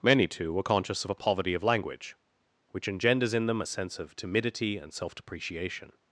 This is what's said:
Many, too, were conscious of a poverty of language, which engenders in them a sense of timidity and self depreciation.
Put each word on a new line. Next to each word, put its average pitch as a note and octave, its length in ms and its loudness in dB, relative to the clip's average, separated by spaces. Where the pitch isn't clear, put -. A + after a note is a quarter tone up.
Many, B2 260 6
too, E2 260 -4
were F#2 100 0
conscious G2+ 420 0
of G2 60 -6
a G2 60 0
poverty F#2 380 0
of F2 100 -2
language, G2+ 520 -2
which - 160 -6
engenders A#2 460 2
in A2+ 140 2
them A2+ 140 0
a D#2+ 60 -4
sense - 320 -6
of E2 180 -10
timidity G#2+ 640 -2
and D#2 160 -12
self F2 220 -8
depreciation. - 760 -8